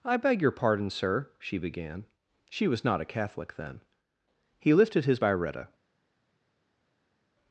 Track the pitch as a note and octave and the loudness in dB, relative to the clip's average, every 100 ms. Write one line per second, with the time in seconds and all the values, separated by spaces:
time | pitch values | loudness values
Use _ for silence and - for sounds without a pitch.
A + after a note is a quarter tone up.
0 | B3+ A#3+ C4+ A#3 C#3+ - A#2 G#2 G2+ - | -2 0 2 4 2 2 2 2 -2 -2
1 | F#2+ G#2+ C#3+ _ - F#2+ E2+ F2 D#2+ E2+ | -2 -2 -4 _ -8 -6 -4 -6 -10 -10
2 | G#2+ _ _ _ _ - G#3 A#2 B2+ F2+ | -14 _ _ _ _ -2 0 2 0 0
3 | D#2+ A2+ G#2 - - - D2+ C2 _ _ | -2 -6 -6 -8 -12 -10 -12 -14 _ _
4 | _ _ _ _ _ _ D3+ D#3 A3 E3+ | _ _ _ _ _ _ 4 6 4 2
5 | C3+ B2 G#2+ F#2+ D#2+ B1 - _ _ _ | 2 2 2 2 -2 -6 -14 _ _ _
6 | _ _ _ _ _ _ _ _ _ _ | _ _ _ _ _ _ _ _ _ _
7 | _ _ _ _ _ | _ _ _ _ _